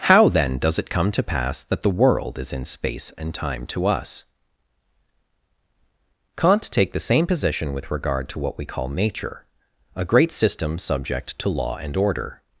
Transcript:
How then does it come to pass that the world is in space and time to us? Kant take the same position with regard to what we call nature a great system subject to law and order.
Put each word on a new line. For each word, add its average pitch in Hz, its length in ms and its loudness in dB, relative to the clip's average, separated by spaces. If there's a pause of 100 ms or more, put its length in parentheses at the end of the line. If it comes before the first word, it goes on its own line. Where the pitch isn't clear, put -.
How 196 240 8
then 71 280 0
does 80 220 2
it - 100 -6
come 92 220 0
to - 100 0
pass 65 420 -2
that - 200 -4
the 104 60 4
world 90 500 0
is 64 120 -4
in 65 140 -4
space - 540 -2
and 80 160 -6
time 65 320 -4
to 90 180 -2
us? - 400 -2 (2000)
Kant 196 360 2
take 101 200 2
the 85 80 -2
same 151 280 2
position 78 440 0
with 67 200 -6
regard 69 380 -2
to - 100 -8
what 69 180 -4
we 73 80 -6
call 65 240 -6
nature 92 560 -4 (500)
a 95 80 -4
great 131 280 4
system 82 480 4
subject 67 580 -4
to - 120 -2
law 64 280 -2
and 76 180 -6
order. 92 460 -2 (180)